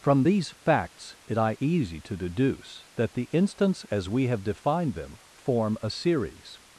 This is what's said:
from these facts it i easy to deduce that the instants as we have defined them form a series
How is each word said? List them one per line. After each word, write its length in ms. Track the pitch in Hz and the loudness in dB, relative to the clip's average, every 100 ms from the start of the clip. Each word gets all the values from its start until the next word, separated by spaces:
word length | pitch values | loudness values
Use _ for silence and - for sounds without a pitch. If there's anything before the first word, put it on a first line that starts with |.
from 220 | 147 139 | 4 4
these 300 | 135 202 151 | 6 2 0
facts 640 | - - 135 87 - - - - | -4 2 2 0 -12 -20 -20 -4
it 100 | 110 | 0
i 200 | 110 110 | 0 0
easy 400 | 135 175 101 80 | 0 0 0 -6
to 160 | - 92 | -8 -6
deduce 720 | 87 87 135 95 - - - - | -4 0 0 0 -10 -20 -12 -4
that 200 | 113 - | -4 -2
the 120 | 123 | -2
instants 520 | 156 196 - 196 185 - | 0 0 2 0 0 -4
as 160 | 104 90 | -4 -2
we 200 | 120 127 | 0 0
have 160 | 120 | 0
defined 500 | 101 101 147 165 160 | -2 -2 -2 0 -2
them 260 | 82 69 - - | -4 -10 -16 -20
form 440 | - - 117 107 110 | -8 -2 0 0 -2
a 80 | 110 | -4
series 720 | - 175 160 92 - - - - | -2 0 0 -2 -8 -20 -20 -20